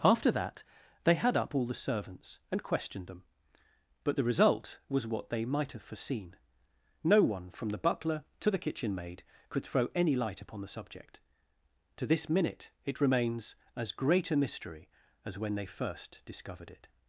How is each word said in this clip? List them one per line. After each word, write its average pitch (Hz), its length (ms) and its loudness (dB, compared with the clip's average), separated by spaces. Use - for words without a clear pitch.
After 226 280 6
that 101 320 -2
they 170 120 6
had 160 220 2
up 117 180 0
all 131 100 4
the 120 80 -4
servants 101 680 -4
and 202 120 -2
questioned - 440 -4
them, 92 160 -12
but 143 120 2
the 139 80 2
result 123 560 2
was 135 160 0
what 113 240 -4
they 117 160 -2
might 139 280 -2
have - 100 -12
foreseen, 101 520 -8
no 202 200 6
one 95 260 0
from 107 200 -6
the 104 80 -2
butler 156 460 -2
to 208 120 2
the 190 80 -2
kitchen 110 360 -2
maid 87 280 -8
could - 160 -4
throw 127 300 2
any 170 200 4
light 117 260 -2
upon 104 200 -10
the 98 140 -10
subject. - 460 -14
To 123 100 -4
this 156 220 0
minute 160 420 0
it 135 160 -4
remains 120 560 2
as 117 180 -4
great 170 380 2
a 156 60 2
mystery 82 520 -4
as 98 140 -6
when 104 160 -2
they 101 100 -4
first - 600 -8
discovered - 460 -12
it." - 180 -20